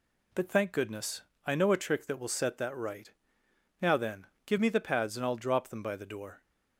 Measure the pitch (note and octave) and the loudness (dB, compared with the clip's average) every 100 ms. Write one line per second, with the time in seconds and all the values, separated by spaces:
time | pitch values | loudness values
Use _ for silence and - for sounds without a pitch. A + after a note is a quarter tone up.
0 | _ _ _ - F3+ G3 G3 C#3+ A#2 G#2+ | _ _ _ -4 2 2 2 0 -2 -4
1 | - - _ _ - C#3+ G3 F#3+ - D3 | -6 -8 _ _ -4 2 4 4 2 -2
2 | - C3 B2 - B2+ - B2 C#3 A2 G#2 | 0 -6 -4 0 -2 0 -6 -4 -6 -6
3 | A2 _ _ _ _ _ _ _ F3+ D3 | -14 _ _ _ _ _ _ _ 2 4
4 | A2+ G2+ - _ - G#3 A3+ A3 - B2+ | 2 -4 -16 _ -2 2 2 0 0 0
5 | A2 A#2 B2+ B2 B2 B2+ - A2+ G#2 G2+ | 0 -2 -2 -2 2 2 2 -8 -6 -6
6 | G2 G#2 G2+ - _ _ _ | -8 -10 -10 -14 _ _ _